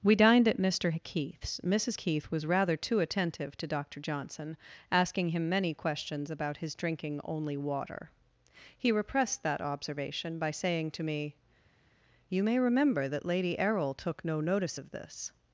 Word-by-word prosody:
We 210 Hz, +2 st, +8 dB
dined 225 Hz, +2 st, +9 dB
at 220 Hz, -, +4 dB
Mister 180 Hz, -3 st, +2 dB
Keith's. 150 Hz, -4 st, -5 dB
Missus 210 Hz, +5 st, +2 dB
Keith 155 Hz, -7 st, -2 dB
was 155 Hz, -2 st, -2 dB
rather 180 Hz, -2 st, +3 dB
too 220 Hz, +7 st, +1 dB
attentive 165 Hz, -5 st, -2 dB
to 165 Hz, -, -5 dB
Doctor 145 Hz, -1 st, -5 dB
Johnson, 150 Hz, +1 st, -6 dB, 0.4 s
asking 180 Hz, -1 st, +3 dB
him 165 Hz, -1 st, -1 dB
many 185 Hz, -3 st, +2 dB
questions 150 Hz, -1 st, -4 dB
about 145 Hz, -1 st, -4 dB
his 160 Hz, -3 st, -5 dB
drinking 155 Hz, -3 st, -4 dB
only 150 Hz, -2 st, -4 dB
water. 140 Hz, -1 st, -5 dB, 0.7 s
He 240 Hz, -3 st, +3 dB
repressed 220 Hz, +3 st, +1 dB
that 150 Hz, -2 st, 0 dB
observation, 145 Hz, +3 st, -4 dB
by 155 Hz, -1 st, 0 dB
saying 160 Hz, 0 st, -1 dB
to 165 Hz, -, -7 dB
me, 150 Hz, -2 st, -3 dB, 0.9 s
'You 185 Hz, +1 st, +1 dB
may 225 Hz, +4 st, +3 dB
remember 255 Hz, -, +4 dB
that 145 Hz, +1 st, -4 dB
Lady 175 Hz, 0 st, 0 dB
Errol 190 Hz, -10 st, +1 dB
took 165 Hz, +5 st, -6 dB
no 160 Hz, -2 st, -1 dB
notice 175 Hz, -2 st, 0 dB
of 140 Hz, -, -14 dB
this.' -, -, -9 dB
165 Hz, 160 wpm, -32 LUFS, 150-190 Hz, 0.9 s, dined